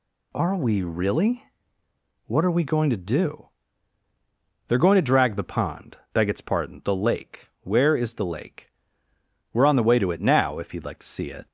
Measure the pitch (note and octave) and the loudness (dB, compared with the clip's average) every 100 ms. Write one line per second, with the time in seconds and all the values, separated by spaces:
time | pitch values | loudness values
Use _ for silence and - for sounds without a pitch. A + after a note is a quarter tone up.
0 | _ _ _ - F3 F#3+ B2+ G2+ F2 E2 | _ _ _ -4 -2 0 0 0 0 -2
1 | F#2 B2 G#3+ A#3+ - _ _ _ _ _ | 0 2 2 0 -8 _ _ _ _ _
2 | _ _ - C3 F3 E3+ D#3+ D#3 D#3 G#2 | _ _ -2 0 2 0 0 0 2 0
3 | F2 C3+ F3+ - - _ _ _ _ _ | 0 -2 -2 -6 -20 _ _ _ _ _
4 | _ _ _ _ _ _ _ B2 F3 G3+ | _ _ _ _ _ _ _ 2 4 4
5 | B2+ C3 B2+ G2+ F#2 - F2+ D#2 - - | 4 2 2 0 -4 -2 -4 -6 -18 -20
6 | _ A2 G#2 - - F2+ D2+ C#2+ - F#2+ | _ 0 0 -4 -4 -4 -4 -8 -4 -2
7 | A2 G#2 - - - _ - A2+ C#3+ C#3+ | -2 -2 -8 -20 -20 _ -2 2 2 0
8 | A#2+ - F#2 D#2 - - _ _ _ _ | -2 -4 -6 -6 -12 -20 _ _ _ _
9 | _ _ _ _ _ A#2 C#3+ C#3 A2 A#2+ | _ _ _ _ _ 2 4 4 4 4
10 | F#2+ E2+ G#2 D3 D2+ D2+ E2+ E2+ D2 D2 | 2 0 2 2 0 -6 -8 -8 -10 -10
11 | - - D2+ C2+ - | -8 -6 -6 -10 -14